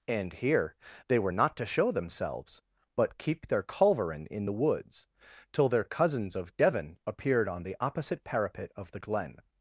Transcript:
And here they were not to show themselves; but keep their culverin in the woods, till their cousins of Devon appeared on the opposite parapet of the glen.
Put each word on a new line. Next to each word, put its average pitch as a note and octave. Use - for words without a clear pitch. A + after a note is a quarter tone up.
And G2+
here B2
they B2
were F#2+
not G#2+
to B2
show G#3
themselves; E2+
but A2+
keep -
their G#2+
culverin F#2+
in G2+
the G2+
woods, A#2
till C#3
their A#2
cousins C3+
of F2+
Devon G#2+
appeared A2+
on F2
the F#2
opposite C#3+
parapet -
of G2
the G2+
glen. G2+